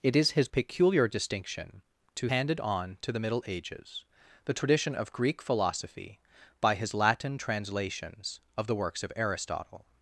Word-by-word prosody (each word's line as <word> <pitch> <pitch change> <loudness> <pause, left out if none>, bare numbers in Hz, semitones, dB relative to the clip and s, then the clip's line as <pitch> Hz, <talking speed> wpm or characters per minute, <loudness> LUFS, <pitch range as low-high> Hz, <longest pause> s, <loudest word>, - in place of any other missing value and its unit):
It 130 +1 +4
is 150 0 +7
his 145 -5 +4
peculiar 150 - +4
distinction 100 -2 -5 0.3
to 125 - -1
handed 135 +5 +2
on 95 -2 -3
to - - -3
the 115 - -3
Middle 115 +2 -1
Ages 90 -4 -8 0.4
the - - 0
tradition 150 0 +3
of - - -4
Greek 135 +1 0
philosophy - - -2 0.4
by 105 - +5
his 105 0 -4
Latin 115 +7 +3
translations 100 -2 -4 0.2
of 110 - -2
the 115 -2 0
works 105 - -3
of - - -6
Aristotle. - - -3
115 Hz, 155 wpm, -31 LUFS, 105-140 Hz, 0.4 s, is